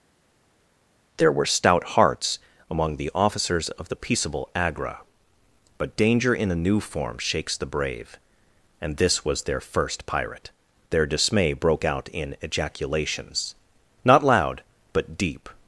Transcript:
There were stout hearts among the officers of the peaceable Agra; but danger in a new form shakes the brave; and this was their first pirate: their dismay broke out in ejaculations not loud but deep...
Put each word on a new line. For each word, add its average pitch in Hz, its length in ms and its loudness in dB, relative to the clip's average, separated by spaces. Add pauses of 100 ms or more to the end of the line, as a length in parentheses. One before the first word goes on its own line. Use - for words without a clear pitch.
(1160)
There - 160 6
were 69 140 0
stout - 380 2
hearts - 540 2 (320)
among 80 260 -2
the 71 180 -6
officers 87 560 0
of - 180 -12
the - 80 -6
peaceable 76 580 -4
Agra; 80 460 -4 (800)
but - 180 -6
danger 117 380 4
in 98 160 0
a 87 60 2
new 95 240 2
form 62 380 -6
shakes - 380 -4
the 73 100 -6
brave; 67 500 -6 (640)
and 80 160 -4
this - 280 2
was 71 180 -2
their 65 180 -2
first - 460 -4
pirate: 62 460 -6 (380)
their 80 160 2
dismay 85 460 2
broke 76 320 2
out 71 260 -2
in 71 320 -8
ejaculations 76 1120 -6 (480)
not 127 180 8
loud 95 380 2 (320)
but - 240 -2
deep... 78 320 -4 (180)